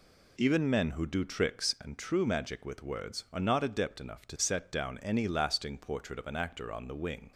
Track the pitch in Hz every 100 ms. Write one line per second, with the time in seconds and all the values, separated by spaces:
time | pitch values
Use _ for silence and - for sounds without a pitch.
0 | - - - - 127 160 147 120 82 71
1 | 80 95 - - 90 - - - - 71
2 | - 175 156 80 69 67 69 67 69 60
3 | 50 - - 92 95 135 139 107 87 -
4 | 65 55 - - - 92 - 80 67 64
5 | 98 113 107 80 76 - 73 69 - 69
6 | - 64 62 76 85 - 58 55 64 69
7 | 85 71 55